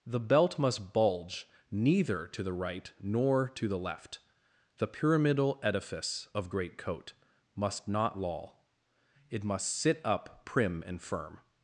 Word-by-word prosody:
The 120 +1 -2
belt 120 +11 +5
must 120 - 0
bulge 90 -5 +1 0.2
neither 150 - +3
to 105 - -6
the 95 -1 -4
right 90 0 -5
nor 130 +6 +3
to 115 -4 -3
the 95 -2 -1
left; 90 0 -7 0.6
the - - 0
pyramidal 145 -3 +3
edifice 100 -3 -2
of 100 -4 -3
great 90 -2 -4
coat - - -7 0.4
must 100 +1 -3
not 105 0 0
loll 90 -3 -6 0.6
it 110 -5 -5
must 100 -2 0
sit 160 +1 +3
up 105 -4 -2
prim 85 -2 +1
and 90 -1 -9
firm. - - -7
105 Hz, 145 wpm, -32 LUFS, 95-130 Hz, 0.6 s, belt